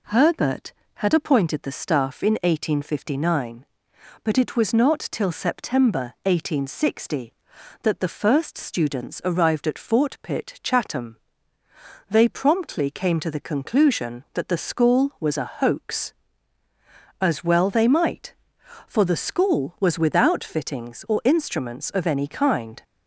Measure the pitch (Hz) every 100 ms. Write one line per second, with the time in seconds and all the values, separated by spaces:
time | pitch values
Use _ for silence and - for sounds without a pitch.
0 | - 214 302 330 139 - - _ _ -
1 | 208 302 - 254 175 147 - - - 156
2 | 135 - 214 220 180 156 - 147 - 143
3 | - 139 165 160 120 117 - _ _ _
4 | - - - 233 240 - 214 226 254 -
5 | - - 196 - 180 - - 262 254 151
6 | 123 - 196 175 - 147 139 - - -
7 | - 139 117 _ _ - - - - -
8 | 180 - 208 285 - - - - 147 131
9 | - - 185 165 165 160 160 - - 233
10 | 285 - - 143 - - - 254 - 139
11 | 117 113 _ _ _ _ _ - - -
12 | _ 214 233 - 269 370 - - 139 -
13 | 185 165 165 151 - 143 - 254 302 -
14 | 120 123 _ - - 170 - - 240 247
15 | 277 _ 151 147 120 - 254 147 - -
16 | - _ _ _ _ _ _ _ _ -
17 | - _ 180 156 170 170 190 220 233 302
18 | 349 - - _ _ _ - - - 220
19 | 180 175 - - 392 233 135 _ 185 165
20 | 160 165 262 156 - 160 - 131 117 117
21 | - 214 - 330 - 156 123 120 - 196
22 | 170 139 143 - 285 151 113 110 _ _